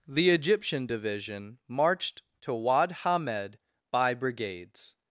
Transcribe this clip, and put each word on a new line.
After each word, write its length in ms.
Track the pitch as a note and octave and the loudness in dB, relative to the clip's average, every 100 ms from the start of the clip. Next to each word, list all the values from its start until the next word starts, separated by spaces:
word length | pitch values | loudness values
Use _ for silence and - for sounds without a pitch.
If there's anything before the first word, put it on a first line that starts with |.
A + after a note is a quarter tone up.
| - | -2
The 240 | C#3+ F3+ | 2 4
Egyptian 560 | E3+ D3 G#3 - D3 B2 | 4 4 2 2 -2 -2
division 720 | A#2 G#2+ G#2 G2+ G2+ G2+ A#2+ - | -2 -2 -4 -6 -10 -12 -18 -8
marched 560 | B2+ D#3+ F#3 - - _ _ | 2 2 2 -4 -6 _ _
to 120 | - | -6
Wad 380 | A#2 A#2 C3 F3+ F3 | -2 2 4 2 -2
Hamed 560 | F3+ F3 C#3+ G#2+ G2+ G#2+ _ _ _ | 0 0 0 -4 -6 -14 _ _ _
by 240 | B2 B2+ | 0 2
brigades. 800 | B2 C3 A2+ G#2 F2+ F2+ - - _ _ | 0 -4 -2 -6 -6 -12 -18 -20 _ _